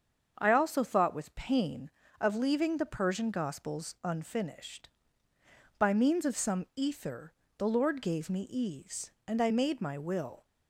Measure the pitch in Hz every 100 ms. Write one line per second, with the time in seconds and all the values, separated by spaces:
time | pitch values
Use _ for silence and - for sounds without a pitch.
0 | _ _ _ - 208 247 311 - 233 208
1 | 175 147 - - - 262 165 120 131 _
2 | _ _ 214 214 269 285 320 320 302 -
3 | 190 185 226 190 147 - 156 151 165 -
4 | 180 165 160 233 170 - - - - _
5 | _ _ _ _ _ - - _ 202 202
6 | 262 349 294 - - 185 - - 277 285
7 | 151 120 156 _ _ - 208 226 285 285
8 | 190 165 156 185 196 254 226 139 - -
9 | - _ - 226 226 226 277 277 156 143
10 | 156 185 127 - _ _